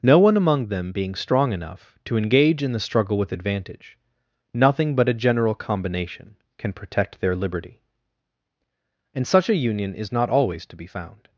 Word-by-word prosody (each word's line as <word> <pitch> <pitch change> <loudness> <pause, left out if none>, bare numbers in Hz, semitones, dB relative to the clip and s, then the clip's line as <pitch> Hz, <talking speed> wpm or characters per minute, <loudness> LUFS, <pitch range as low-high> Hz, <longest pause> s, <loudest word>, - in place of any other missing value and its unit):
No 135 +5 +8
one 210 +4 +7
among 155 - +2
them 90 -3 -5
being 95 0 -4
strong 130 +6 +1
enough 85 -4 -11
to 115 - -2
engage 140 +8 +4
in 135 - -1
the 115 - -3
struggle 105 -1 0
with 100 -1 -3
advantage, 95 +1 -7 0.5
nothing 140 +4 +3
but 125 -1 +3
a 125 - +3
general 115 -1 +1
combination 90 -5 -6 0.2
can - - -6
protect - - -4
their 90 -1 0
liberty. 90 -2 -6 1.3
And 130 -1 -4
such 190 -1 +4
a 220 - +3
union 105 - -2
is 110 0 -9
not 120 0 0
always 90 -12 0
to - - -20
be - - -14
found. - - -13
115 Hz, 175 wpm, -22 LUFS, 95-135 Hz, 1.3 s, No